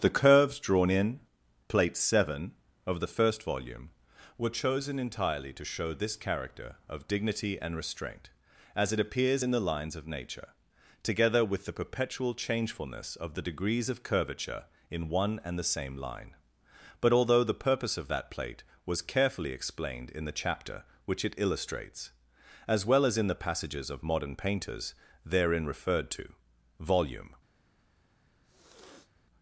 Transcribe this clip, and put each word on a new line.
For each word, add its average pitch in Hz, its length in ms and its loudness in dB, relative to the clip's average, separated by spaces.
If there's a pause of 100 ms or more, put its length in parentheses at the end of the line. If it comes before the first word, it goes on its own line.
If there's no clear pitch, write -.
The 185 200 4
curves 139 360 8
drawn 92 320 4
in 101 300 2 (480)
Plate 90 280 2
seven. 85 580 2 (340)
of 87 140 -2
the 87 120 -4
first 113 300 2
volume, 64 480 -6 (440)
were 117 240 -4
chosen 139 380 -2
entirely 82 560 -2
to - 200 -10
show 82 200 -2
this 101 220 -4
character 65 600 -6 (120)
of 73 180 -10
dignity 101 540 -2
and 85 140 -4
restraint, - 560 -8 (440)
as 101 160 0
it 107 80 0
appears 127 460 0
in 127 80 0
the 113 180 2
lines 78 280 -4
of 76 100 -10
nature, - 480 -10 (480)
together 113 420 4
with 98 200 0
the - 80 -6
perpetual 123 600 -4
changefulness 110 840 -4
of 82 180 -8
the 90 80 -4
degrees 104 460 -2
of 127 160 -6
curvature 71 640 -2 (220)
in 85 200 -4
one 98 340 0
and 87 140 -4
the 87 160 -2
same 67 240 -6
line; 58 380 -10 (680)
but 120 100 6
although 120 320 8
the 107 200 0
purpose 127 340 2
of 71 100 -8
that 69 220 -4
plate 60 340 -8 (220)
was 87 160 -2
carefully 123 500 0
explained 64 600 -6
in 78 140 -6
the 73 140 -6
chapter 64 460 -6 (220)
which 95 180 -2
it 107 140 -2
illustrates, 76 720 -2 (560)
as 107 180 2
well 135 180 6
as 113 140 2
in 107 120 2
the 87 120 -2
passages 73 480 -4
of 71 140 -8
"Modern 73 320 -2
Painters" 92 580 -4 (320)
therein 85 400 2
referred 76 460 -2
to - 240 -10 (440)
(volume. 73 560 0 (2000)